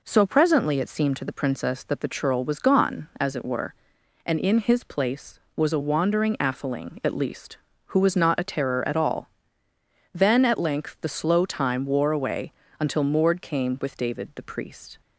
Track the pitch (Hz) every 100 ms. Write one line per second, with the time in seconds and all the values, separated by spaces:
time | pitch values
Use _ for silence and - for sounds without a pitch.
0 | - 220 202 269 339 311 156 139 - -
1 | 143 135 143 - 139 135 127 131 - 143
2 | 131 - 143 127 131 151 262 269 87 -
3 | 156 - 139 135 - 123 - _ _ _
4 | _ _ - 160 190 226 208 240 - -
5 | 131 135 - - _ - 156 151 147 151
6 | 190 214 220 - 139 131 135 110 80 -
7 | - - 143 - - - _ _ _ 190
8 | 190 180 165 - - - 131 127 - 156
9 | 147 - - _ _ _ _ _ _ _
10 | _ 170 196 240 262 - 170 147 - -
11 | - - 160 170 185 - 135 127 139 139
12 | 147 156 127 95 135 _ _ _ 151 156
13 | 143 151 160 175 - 143 127 127 135 -
14 | 120 113 113 - - - - - - -
15 | _